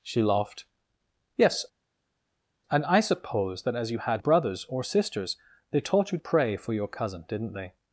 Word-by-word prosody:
She 115 - 0
laughed. 105 0 0 0.7
"Yes, - - +5 1.1
and 145 0 +3
I 185 +6 +6
suppose 100 - -2
that 125 - -1
as 115 -1 -3
you 115 - -3
had 115 -2 -2
brothers 150 - +2
or 130 0 -3
sisters 200 - -1 0.3
they 145 - +3
taught 200 +6 +2
you 180 - -1
pray 155 -10 +2
for 115 - -7
your 105 -2 -2
cousin, 95 -8 -6
didn't 110 0 -5
they? 95 -2 -10
115 Hz, 165 wpm, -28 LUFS, 100-160 Hz, 1.1 s, I